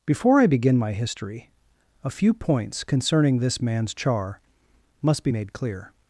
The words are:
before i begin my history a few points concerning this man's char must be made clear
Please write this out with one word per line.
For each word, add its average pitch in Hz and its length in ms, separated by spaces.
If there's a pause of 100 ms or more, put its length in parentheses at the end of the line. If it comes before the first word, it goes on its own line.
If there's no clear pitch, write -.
before 254 340
i 240 60
begin 131 320
my 107 160
history 110 560 (560)
a 131 40
few 214 220
points 117 520
concerning 139 580
this 123 200
man's 113 320
char 101 480 (600)
must 147 220
be 139 80
made 107 240
clear 101 400 (160)